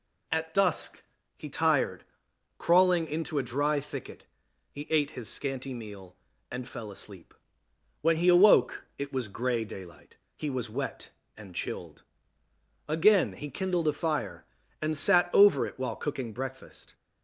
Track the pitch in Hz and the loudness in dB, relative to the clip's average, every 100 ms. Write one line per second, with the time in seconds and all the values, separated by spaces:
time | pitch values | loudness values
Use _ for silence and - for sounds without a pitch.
0 | _ _ _ 160 - 196 190 - - - | _ _ _ -4 0 2 4 2 -2 -8
1 | _ _ _ _ 147 - 160 143 110 92 | _ _ _ _ -10 0 2 2 0 -6
2 | _ _ _ _ _ _ - 175 185 175 | _ _ _ _ _ _ 4 6 6 2
3 | 156 156 156 151 127 127 147 147 - 135 | 0 -4 -2 -4 -2 -2 0 -2 -4 -8
4 | - 92 - _ _ _ _ 143 147 156 | -8 -14 -18 _ _ _ _ -12 -2 -2
5 | 143 131 110 - 139 135 135 123 107 101 | -2 -6 -6 -4 -4 -6 -6 -8 -8 -10
6 | 92 _ _ _ _ 127 120 123 107 95 | -14 _ _ _ _ -10 -8 -8 -8 -8
7 | - 95 - - _ _ _ _ _ _ | -10 -12 -14 -20 _ _ _ _ _ _
8 | 160 165 180 175 208 151 - - _ - | 0 4 6 8 8 8 4 -12 _ -8
9 | 139 135 107 107 127 120 107 101 87 80 | -4 -4 -4 -4 -2 0 -2 -8 -10 -14
10 | - - _ _ 151 127 110 117 135 - | -20 -20 _ _ -4 -4 -4 -4 -4 -6
11 | - _ _ - 101 87 113 107 85 76 | -16 _ _ -14 -10 -6 -6 -6 -8 -16
12 | _ _ _ _ _ _ _ _ - 160 | _ _ _ _ _ _ _ _ -6 2
13 | 190 208 120 92 147 - 190 175 160 - | 4 4 0 -6 -10 -4 -2 0 0 0
14 | 160 147 101 82 _ _ _ _ 156 151 | -2 -2 -4 -12 _ _ _ _ -2 2
15 | - 180 175 196 202 147 110 - 127 107 | 4 4 4 6 6 4 -4 -4 -6 -4
16 | 151 135 117 110 131 - 80 - - _ | -6 -4 -8 -6 -8 -8 -16 -16 -18 _
17 | _ _ | _ _